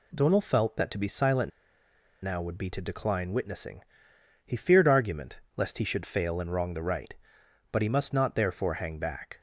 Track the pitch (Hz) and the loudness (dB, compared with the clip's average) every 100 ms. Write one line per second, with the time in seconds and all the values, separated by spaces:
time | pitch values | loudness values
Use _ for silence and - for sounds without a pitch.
0 | _ 147 143 202 - 120 110 - - 104 | _ 2 4 4 4 2 2 -2 -4 -2
1 | 101 - 135 131 73 _ _ _ _ _ | -2 2 2 2 0 _ _ _ _ _
2 | _ _ 95 90 87 87 92 98 87 - | _ _ -4 -4 -4 -6 -6 -4 -6 -4
3 | 107 95 90 110 104 92 - - _ _ | -2 -2 -2 -4 -4 -6 -6 -10 _ _
4 | _ _ _ _ _ 120 - 185 156 135 | _ _ _ _ _ -6 6 8 8 4
5 | 107 78 67 - - - 98 - 113 101 | 2 -6 -10 -16 -14 -4 -4 -2 -2 -2
6 | - 101 85 85 85 90 87 85 85 85 | -2 -2 0 -2 -2 -2 -2 -2 -4 -4
7 | - - _ _ _ _ _ 110 107 135 | -6 -20 _ _ _ _ _ -2 0 0
8 | - 139 135 - 101 - 92 78 82 80 | 0 0 0 0 0 0 -4 -2 -6 -6
9 | 82 67 - - | -6 -8 -16 -18